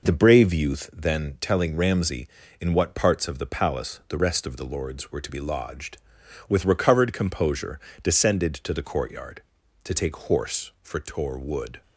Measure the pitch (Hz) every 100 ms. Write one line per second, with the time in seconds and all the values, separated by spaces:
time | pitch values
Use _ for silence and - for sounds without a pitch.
0 | - 78 110 123 101 82 73 69 - -
1 | 82 78 76 69 - 95 85 78 92 92
2 | 82 65 67 - - - 87 85 85 -
3 | 90 80 - 67 69 - 87 65 - -
4 | _ 87 90 - - 64 65 69 65 65
5 | - 71 69 69 73 71 60 67 - -
6 | _ _ - - - 98 92 92 - 127
7 | 123 - 95 - 78 71 - - - -
8 | - - 110 98 85 73 - 78 - 73
9 | 64 64 69 - _ _ _ _ - 90
10 | 82 - - 80 - - - _ - 78
11 | - - 71 65 69 71 58 - _